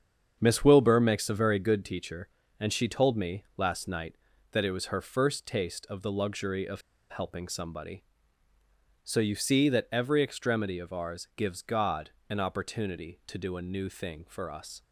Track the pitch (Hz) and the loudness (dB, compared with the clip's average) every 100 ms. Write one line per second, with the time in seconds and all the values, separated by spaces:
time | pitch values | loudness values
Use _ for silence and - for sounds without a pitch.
0 | _ _ _ _ 113 113 143 143 120 117 | _ _ _ _ 4 6 10 10 10 6
1 | 117 107 - 104 110 101 95 104 95 90 | 6 2 -2 0 2 2 2 0 0 -8
2 | - 82 - _ _ _ - - 120 - | -8 -12 -14 _ _ _ -4 0 -2 4
3 | 135 113 87 92 _ - 95 90 - 87 | 2 2 -4 -6 _ -2 -2 -2 -6 -6
4 | 82 _ _ _ _ 113 98 92 - 95 | -8 _ _ _ _ -2 0 -4 -4 -6
5 | - - 139 - - 117 87 - - 101 | -4 0 0 -2 -4 -4 -4 -6 -12 -8
6 | 104 98 101 101 98 95 95 101 - _ | -4 -2 -2 -2 -4 -4 -4 -8 -14 _
7 | _ - 90 85 87 - 85 80 80 90 | _ -8 -6 -6 -8 -8 -8 -10 -12 -14
8 | _ _ _ _ _ _ _ _ _ _ | _ _ _ _ _ _ _ _ _ _
9 | - 120 107 101 - 135 143 120 - 120 | -2 0 2 0 2 4 6 2 0 -4
10 | 123 147 139 - 123 113 101 90 87 90 | 2 2 2 -2 0 0 0 -4 -6 -6
11 | 85 85 - - 104 90 - 113 101 78 | -6 -8 -14 -4 -4 -4 -4 0 0 -2
12 | 78 _ _ 101 92 98 90 - 104 85 | -6 _ _ -2 -2 -2 -6 -4 -4 -6
13 | 82 85 - 92 95 90 90 98 95 - | -10 -16 -14 -8 -6 -6 -6 -4 -6 -6
14 | 92 78 82 - 85 76 - - _ | -10 -10 -14 -10 -8 -10 -14 -18 _